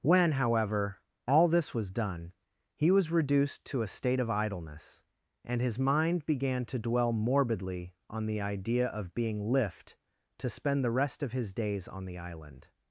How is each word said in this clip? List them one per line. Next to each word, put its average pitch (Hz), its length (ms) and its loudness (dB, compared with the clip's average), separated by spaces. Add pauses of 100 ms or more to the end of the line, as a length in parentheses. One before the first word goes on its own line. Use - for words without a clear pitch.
When, 170 300 6
however, 110 680 2 (280)
all 156 200 6
this 165 280 2
was 104 160 -2
done, 92 420 -4 (420)
he 151 140 2
was 185 220 4
reduced 143 540 2
to 123 180 -2
a 104 40 -2
state 127 320 0
of 117 120 0
idleness, 95 720 -4 (420)
and 120 160 -2
his 117 160 0
mind 151 480 0
began 127 400 0
to 127 140 -4
dwell 120 320 2
morbidly 107 800 0 (160)
on 110 160 -4
the 107 160 -2
idea 104 460 0
of 101 260 -6
being 110 380 -2
lift 120 440 -2 (440)
to 127 100 -2
spend 139 340 0
the 120 80 2
rest 127 300 0
of 120 120 -4
his 113 200 -2
days 104 340 -2
on 95 180 -8
the 90 120 -8
island. 80 540 -12 (180)